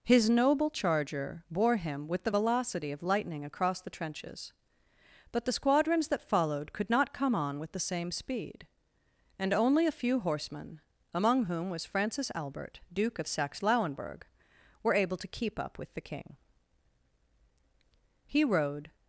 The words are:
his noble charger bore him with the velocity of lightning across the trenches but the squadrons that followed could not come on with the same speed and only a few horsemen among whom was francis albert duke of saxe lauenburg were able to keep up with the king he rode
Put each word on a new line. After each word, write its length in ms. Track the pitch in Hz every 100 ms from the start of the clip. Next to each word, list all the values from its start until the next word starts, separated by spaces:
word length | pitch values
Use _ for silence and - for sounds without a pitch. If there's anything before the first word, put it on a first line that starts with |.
his 260 | - 247 220
noble 400 | 240 254 285 302
charger 720 | - 185 156 143 147 139 - _
bore 240 | 165 233
him 320 | 233 165 143 151
with 160 | 180
the 80 | 226
velocity 640 | 208 220 240 240 180 147
of 120 | 143
lightning 400 | 175 208 - 151
across 380 | 143 - 185 185
the 80 | -
trenches 640 | - 156 151 - - - _ _ _ _ _ _ - -
but 140 | 233 254
the 60 |
squadrons 560 | - 277 285 311 330 302
that 220 | - -
followed 420 | 196 156 147 151
could 180 | - 202
not 240 | 240 277
come 220 | - 269 202
on 240 | 143 143
with 140 | 160
the 60 | 185
same 300 | - 175 175
speed 560 | - - 254 156 - - _ _ _ _ _ _ -
and 160 | 190
only 320 | 190 240 294 330
a 60 |
few 280 | - 240 254
horsemen 600 | 180 151 - 151 - 160 _ _ _
among 320 | 175 214 262 185
whom 240 | 170 185
was 160 | 165 -
francis 460 | 196 208 - 262
albert 460 | - 143 - - - -
duke 280 | 180 220 -
of 80 | 151
saxe 340 | - 143 -
lauenburg 640 | 202 240 175 135 82 - - _ _ _ - _
were 120 | 226
able 240 | 202 185 180
to 100 | -
keep 320 | - 226 -
up 180 | 131 -
with 160 | -
the 80 | -
king 360 | - 147 - 143 _ _ _ _ _ _ _ _ _ _ _ _ _ _ _ _ _ _ _
he 200 | 294 294
rode 440 | 180 143 147 151 _